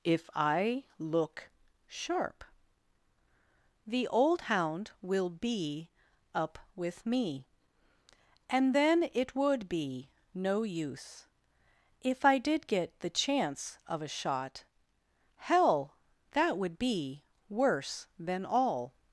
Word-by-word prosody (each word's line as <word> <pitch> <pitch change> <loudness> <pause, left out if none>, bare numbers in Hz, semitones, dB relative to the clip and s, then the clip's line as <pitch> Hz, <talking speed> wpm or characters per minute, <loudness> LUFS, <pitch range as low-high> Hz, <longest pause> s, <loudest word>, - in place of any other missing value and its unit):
If 165 -1 +1
I 190 - +2
look 160 0 -2 0.3
sharp, 350 +2 -4 1.4
the 240 +1 0
old 300 +10 +4
hound 170 +3 +1
will 190 -1 0
be 165 -4 -4 0.4
up 160 -1 -2 0.2
with 175 +3 -6
me; 230 - -1 1.0
and 260 0 +4
then 305 +2 +5
it 255 +2 -1
would 275 -6 +2
be 140 -6 -5 0.2
no 195 +3 0
use 165 -8 -7 0.7
if 255 +2 -2
I 270 -1 +9
did 300 +4 0
get 180 -6 -1
the 175 - -4
chance 175 - 0
of 165 -1 -3
a 155 - -6
shot. 135 -1 -4 0.7
Hell! 340 -2 +4 0.3
that 315 +1 +3
would 180 -4 -4
be 155 - -2 0.2
worse 220 - +1
than 185 +2 -4
all!" 210 - +1
190 Hz, 110 wpm, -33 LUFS, 160-260 Hz, 1.4 s, I